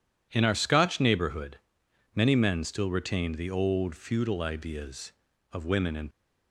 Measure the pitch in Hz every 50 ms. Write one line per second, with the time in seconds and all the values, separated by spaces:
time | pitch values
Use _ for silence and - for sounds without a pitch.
0 | _ _ _ _ _ _ - 117 113 113 104 - - - 147 147 175 175 - -
1 | 139 120 107 87 87 78 - 73 73 71 - - _ _ _ _ _ _ _ _
2 | _ _ _ 104 107 135 139 127 110 101 90 82 78 - - - 101 95 90 92
3 | - - 101 90 85 82 80 80 85 92 95 92 98 95 95 92 92 90 85 -
4 | - - 117 117 117 113 101 87 82 80 80 78 80 82 78 73 71 67 65 -
5 | - - _ _ _ _ _ _ _ _ - 92 78 82 98 101 92 85 78 78
6 | 78 76 _ _ _ _ _ _ _ _